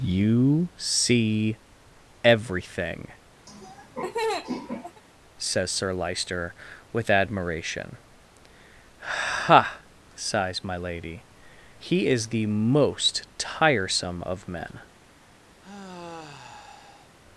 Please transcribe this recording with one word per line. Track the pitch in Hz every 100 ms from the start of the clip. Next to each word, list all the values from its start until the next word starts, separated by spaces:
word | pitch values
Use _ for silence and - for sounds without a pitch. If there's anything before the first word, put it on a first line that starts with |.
"You | 131 92 104 117 135 151 175 -
see | - - - 120 110 107 110 107 - - - - - -
everything," | 120 117 110 90 - - 85 - - - - - - - 762 762 - - 370 466 453 370 - 247 - 240 349 - - - - -
says | - 104 92
Sir | - 98
Leicester | 92 85 90 - 90 85 - - - -
with | 113 110
admiration. | 98 98 101 87 80 - - 50 - - - - - - - - - - - - - - -
"Ha!" | - 147 - - - - -
sighs | - - 110 92 90
my | 95
Lady. | 90 90 85 82 82 - - - - - -
"He | - 175 143
is | 127 110
the | 113 107
most | 104 110 143 117 90 - - - -
tiresome | - - 160 120 92 - 92 87
of | - 92 -
men!" | 85 - - - - - - - - - - 190 202 190 175 170 165 156 139 123 - - - - - - - -